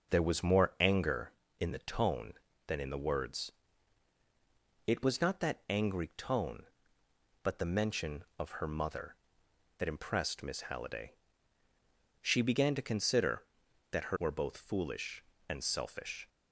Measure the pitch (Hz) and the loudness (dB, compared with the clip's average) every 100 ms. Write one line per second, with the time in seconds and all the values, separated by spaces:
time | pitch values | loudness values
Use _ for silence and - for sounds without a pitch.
0 | _ 87 82 82 87 95 92 - 95 98 | _ 4 4 2 6 6 6 6 4 6
1 | 80 64 - _ _ _ 87 67 - - | 2 -2 -6 _ _ _ -4 -2 -6 0
2 | 110 65 55 - _ _ - 73 67 71 | 0 0 -6 -16 _ _ -6 -4 -2 -2
3 | 73 71 62 - - _ _ _ _ _ | 0 -2 -2 -8 -10 _ _ _ _ _
4 | _ _ _ _ _ _ _ _ - 117 | _ _ _ _ _ _ _ _ 0 2
5 | 131 - 170 190 160 - - 101 107 95 | 2 2 0 0 -2 -4 -2 0 2 0
6 | 82 - - 127 78 55 - _ _ _ | -4 -6 -2 0 0 -6 -16 _ _ _
7 | _ _ _ _ 98 - 87 95 107 - | _ _ _ _ -2 0 0 2 2 0
8 | 78 76 - - 78 - 78 76 78 - | -4 -6 -12 -8 -8 -4 -2 0 -2 -2
9 | - - _ _ _ _ _ _ 82 78 | -10 -16 _ _ _ _ _ _ -4 -4
10 | - 101 73 - 71 67 - 64 60 57 | -2 0 0 -4 -8 -8 -6 -6 -6 -8
11 | 57 _ _ _ _ _ _ _ _ _ | -10 _ _ _ _ _ _ _ _ _
12 | _ _ - 127 120 123 143 135 - 107 | _ _ 0 2 4 4 2 2 -2 -2
13 | - 123 82 57 _ _ _ _ _ 87 | 2 2 2 -2 _ _ _ _ _ -4
14 | - 92 82 73 71 - - 101 78 52 | -2 0 0 0 -4 -4 -4 -2 -2 -4
15 | - - _ _ - 69 - - 60 - | -8 -10 _ _ -8 -6 -4 -4 -4 -8
16 | - - - _ _ | -10 -12 -14 _ _